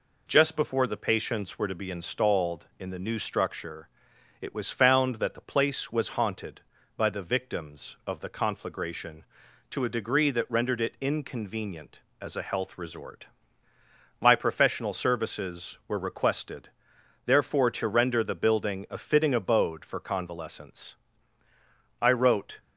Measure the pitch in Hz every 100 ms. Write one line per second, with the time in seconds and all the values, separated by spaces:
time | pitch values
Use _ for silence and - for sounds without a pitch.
0 | _ _ - 143 160 - 135 131 127 101
1 | - 113 - 113 98 - 101 90 95 87
2 | 85 - 107 101 87 85 - _ 92 90
3 | 98 113 - 107 92 - 82 78 80 _
4 | _ _ _ _ - 107 101 - 127 131
5 | 131 113 101 - - 139 139 - - 117
6 | 107 - 110 95 82 - _ _ _ -
7 | 110 98 85 127 - 92 76 73 - -
8 | - 92 95 - 110 98 95 92 85 82
9 | 85 80 - _ - _ _ - 120 113
10 | 104 139 151 120 104 117 123 120 113 _
11 | 135 151 143 123 101 113 104 82 76 -
12 | _ _ 85 95 - 98 95 - 85 80
13 | 69 - - _ _ _ _ _ _ _
14 | _ _ 120 120 120 - 139 - 113 95
15 | 127 123 110 - 92 87 - - _ 101
16 | 92 - 120 - - 71 - _ _ _
17 | _ _ - 139 - 143 120 - 113 113
18 | 123 117 104 90 110 110 104 95 98 98
19 | - 151 151 120 98 113 90 80 - 90
20 | - 95 87 85 80 - 76 - - -
21 | _ _ _ _ _ _ _ _ _ _
22 | 120 123 127 107 - - _